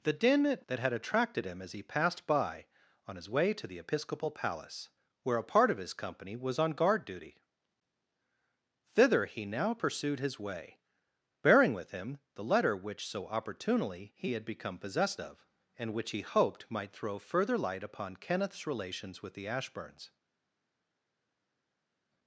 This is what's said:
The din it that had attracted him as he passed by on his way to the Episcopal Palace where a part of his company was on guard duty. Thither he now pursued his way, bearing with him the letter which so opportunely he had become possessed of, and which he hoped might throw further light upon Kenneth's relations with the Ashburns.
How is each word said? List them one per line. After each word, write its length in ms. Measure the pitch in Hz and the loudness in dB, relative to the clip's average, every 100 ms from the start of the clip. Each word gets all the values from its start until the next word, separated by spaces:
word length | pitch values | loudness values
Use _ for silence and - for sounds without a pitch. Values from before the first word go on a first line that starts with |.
The 100 | 156 | 0
din 340 | 147 240 285 285 | 4 4 6 4
it 180 | 262 - | 0 -2
that 140 | 123 | 0
had 140 | 113 | 2
attracted 520 | 117 - - 233 - 95 | 0 2 2 2 0 -4
him 160 | 90 | -8
as 100 | 92 | -10
he 120 | 104 | -10
passed 420 | - 151 170 - - | -4 2 2 0 2
by 400 | 147 95 78 - _ _ _ - | 2 2 -4 -16 _ _ _ -12
on 100 | 95 | -12
his 140 | 85 | -2
way 240 | 127 185 | 2 2
to 140 | 214 90 | 0 -8
the 100 | 87 | -10
Episcopal 540 | 82 151 - 151 - | -4 -4 -2 -4 -4
Palace 580 | - 107 82 - - - _ _ _ | -2 -4 -4 -8 -14 -16 _ _ _
where 160 | 127 117 | 0 0
a 60 | |
part 260 | - 208 240 | 4 6 6
of 80 | 117 | 2
his 160 | 87 | -4
company 440 | - 95 82 92 117 | -6 -8 -8 -10 -6
was 200 | 127 127 | -2 0
on 140 | 160 | 0
guard 320 | 151 170 214 | 4 2 2
duty. 320 | 113 90 78 _ _ _ _ _ _ _ _ _ _ _ _ _ _ _ _ | -2 -10 -12 _ _ _ _ _ _ _ _ _ _ _ _ _ _ _ _
Thither 400 | - 254 156 101 | 6 8 6 2
he 200 | - 101 | -4 -4
now 280 | 110 196 | 0 -2
pursued 460 | 233 147 - 147 139 | 0 -2 -2 -2 -2
his 200 | 139 - | -4 -4
way, 400 | 101 90 - - _ _ _ _ _ _ | -6 -6 -10 -20 _ _ _ _ _ _
bearing 320 | 143 240 156 | 8 8 8
with 180 | 98 80 | 2 -4
him 280 | 95 110 139 _ - | -8 -8 -10 _ -10
the 80 | |
letter 340 | 110 208 165 98 | 2 2 4 0
which 280 | 101 101 - | -4 -8 -8
so 200 | 104 92 | -8 -4
opportunely 880 | 110 110 95 - 240 120 87 104 _ | -4 -4 -6 0 0 0 -6 -14 _
he 160 | 180 | -4
had 140 | 117 110 | -4 -6
become 320 | 107 101 90 | -8 -8 -8
possessed 440 | 101 113 190 - | -4 -2 -2 -2
of, 280 | 76 - _ _ _ - | -10 -12 _ _ _ -8
and 160 | 113 | -4
which 160 | 110 107 | -4 -4
he 100 | 107 | -6
hoped 480 | - 214 127 - - | 0 2 2 0 -8
might 240 | 107 101 | -6 -6
throw 240 | - 110 101 | -8 -6 -6
further 400 | - 175 202 240 | -2 -2 0 -2
light 260 | 101 95 | -2 -4
upon 340 | 101 - 98 92 | -8 -10 -10 -10
Kenneth's 500 | - 180 196 - - | -4 -2 -2 -6 -6
relations 560 | 123 92 90 95 90 | -4 -4 -8 -10 -10
with 100 | 98 | -12
the 140 | - 98 | -8 -6
Ashburns. 640 | 127 - 101 78 - - _ _ _ _ _ _ _ _ _ _ _ _ _ _ _ _ _ _ _ _ _ | -6 -6 -10 -12 -16 -20 _ _ _ _ _ _ _ _ _ _ _ _ _ _ _ _ _ _ _ _ _